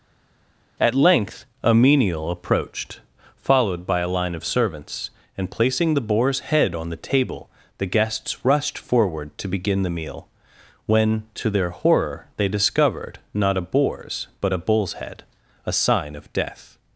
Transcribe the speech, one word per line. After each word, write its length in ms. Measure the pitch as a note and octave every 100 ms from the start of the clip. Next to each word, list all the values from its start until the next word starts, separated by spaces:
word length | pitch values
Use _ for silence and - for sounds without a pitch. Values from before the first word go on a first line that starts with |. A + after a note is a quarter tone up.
| _ _ _ _ _ _ _ _
At 140 | A#2
length 500 | B2+ D#3+ D3+ G2+ - - _
a 140 | -
menial 560 | A2+ C3 D3 G2+ D#2+ D#2
approached, 720 | F#2 - F#2 - - - - _ _ -
followed 500 | _ - C3+ A2 F2
by 140 | F#2 F2+
a 100 | F2
line 240 | F#2 F2+
of 100 | E2+
servants, 680 | - B2+ A2 D#2 - - - _ _ -
and 140 | F#2
placing 440 | - B2 - E3
the 60 | D3
boar's 380 | A2 G#2+ C3 C3
head 340 | - D3+ A2
on 160 | E2+ E2+
the 140 | E2
table, 480 | - C#3 A2 C#2+ - _ _ _
the 80 | F#2+
guests 580 | A2 A2 - - -
rushed 340 | B2+ D3 - -
forward 580 | - B2 G2 D#2 D2+ -
to 100 | G2
begin 340 | F#2+ G2 G2
the 80 | F#2
meal; 380 | E2+ D#2 C#2+ - _ _ _ - _ -
when, 400 | A2 A2 A2 -
to 160 | - A2+
their 200 | G2+ F2+
horror, 580 | - E3+ D3 D#2 C#2+ - -
they 100 | G2+
discovered, 720 | G2+ - - C#3+ D#2+ - - _
not 220 | G#2 G2 F#2+
a 40 |
boar's 680 | E2+ C3+ B2 - - - - _
but 160 | G2
a 60 | F#2
bull's 340 | F2 A2 F#2+
head, 300 | - - - _ _ _ _
a 80 | -
sign 420 | - - G#2+ D2+
of 160 | D2 -
death. 460 | - E2 - - _ _